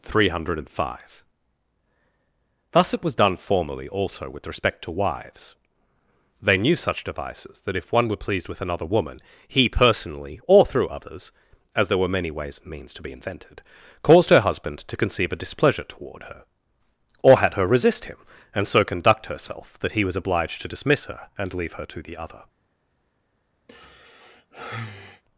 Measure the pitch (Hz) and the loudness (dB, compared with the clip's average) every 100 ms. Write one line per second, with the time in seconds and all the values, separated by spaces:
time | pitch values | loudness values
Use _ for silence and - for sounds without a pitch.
0 | - 107 98 85 82 80 76 - 69 58 | -2 0 0 -2 -6 -6 -8 -6 -6 -6
1 | - - _ _ _ _ _ _ _ _ | -18 -20 _ _ _ _ _ _ _ _
2 | _ _ _ _ _ _ _ 165 185 240 | _ _ _ _ _ _ _ 2 2 -2
3 | 175 - 101 87 - 95 76 67 69 98 | -4 2 2 2 0 0 0 -8 -8 -4
4 | 95 - 67 71 - - - - - 85 | -4 -4 -12 -10 -12 -4 -4 -4 -10 -4
5 | 98 64 - - - _ _ _ _ _ | -4 -4 -12 -18 -20 _ _ _ _ _
6 | _ _ _ _ 101 95 117 170 - - | _ _ _ _ 0 2 2 0 -2 -4
7 | - 80 67 - - - - 92 - 117 | -8 -8 -10 -12 -16 -10 -6 -6 0 0
8 | 117 101 - 95 - 85 92 85 85 107 | 0 -4 -4 -4 -6 -8 -6 -6 0 0
9 | 73 64 _ - _ 139 120 - 123 - | -2 -10 _ -20 _ 0 2 4 4 4
10 | 87 73 71 98 - 196 - 127 82 71 | -6 -10 -12 -12 6 6 6 0 -2 -6
11 | - - - _ _ _ _ - 101 92 | -14 -14 -14 _ _ _ _ -2 2 2
12 | 90 92 85 78 73 69 - 76 65 - | 2 0 -4 -6 -10 -10 -12 -14 -14 -14
13 | 76 65 - 87 - - _ - - _ | -12 -12 -12 -12 -18 -20 _ -20 -20 _
14 | - 170 - 156 95 78 - 73 - - | 8 8 10 6 6 -2 -8 -10 -10 -4
15 | 101 - 90 80 92 - 151 - - - | -2 -2 -2 -4 -8 2 2 2 -10 -16
16 | 65 67 - - _ _ _ _ _ _ | -16 -16 -18 -18 _ _ _ _ _ _
17 | _ _ 135 127 95 - 92 123 233 - | _ _ 8 8 6 2 2 4 4 2
18 | - - - - _ 104 101 113 101 90 | -8 -16 -20 -20 _ -4 2 2 2 2
19 | 110 110 - - - - - - 92 107 | 2 2 -2 -10 -8 -10 -14 -6 -4 -2
20 | 95 87 95 87 82 - - - 135 143 | -2 -2 0 0 -2 -8 -10 -6 0 0
21 | - - - - 95 87 82 - 78 87 | -2 -12 -16 -10 -8 -6 -8 -10 -12 -12
22 | 80 82 80 - - _ _ _ _ _ | -12 -12 -14 -14 -20 _ _ _ _ _
23 | _ _ _ _ _ _ - - - - | _ _ _ _ _ _ -20 -20 -20 -20
24 | - - - - _ - - 117 110 101 | -20 -20 -20 -20 _ -16 -12 -10 -10 -14
25 | 98 - _ | -20 -20 _